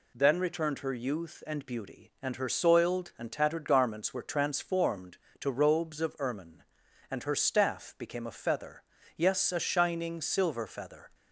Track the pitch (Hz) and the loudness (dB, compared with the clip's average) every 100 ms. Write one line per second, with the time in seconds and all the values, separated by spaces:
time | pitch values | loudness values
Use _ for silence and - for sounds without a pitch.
0 | _ 120 143 175 180 - 156 139 139 127 | _ 4 4 6 0 0 -2 0 -4 -2
1 | 123 156 165 - 151 151 - 120 92 - | -2 -2 -4 -10 -6 -6 -4 -6 -6 -14
2 | 101 _ 135 123 127 - 170 170 175 185 | -20 _ -8 -4 -4 2 6 6 6 0
3 | 175 - 117 - 151 160 147 135 123 107 | -6 -10 -10 0 0 0 4 4 4 0
4 | - 131 - 147 143 139 - 185 156 98 | -6 -8 -4 -2 -2 -4 -2 0 2 0
5 | 90 - _ _ 139 123 147 160 165 147 | -8 -16 _ _ -4 2 4 4 0 -4
6 | 160 - 135 107 85 80 _ _ _ _ | -6 -2 -4 -4 -10 -20 _ _ _ _
7 | _ 127 143 143 - 208 175 92 - - | _ -6 -2 0 2 4 2 0 -12 -12
8 | 117 120 117 - - 147 80 - _ _ | -8 -6 -8 -4 -2 -2 -4 -16 _ _
9 | - - 170 190 - 175 - 180 175 170 | -20 0 2 2 -2 -2 0 2 2 0
10 | 165 170 151 - 180 117 107 - 95 80 | -4 -4 -2 0 2 0 -6 -8 -10 -12
11 | - _ _ | -20 _ _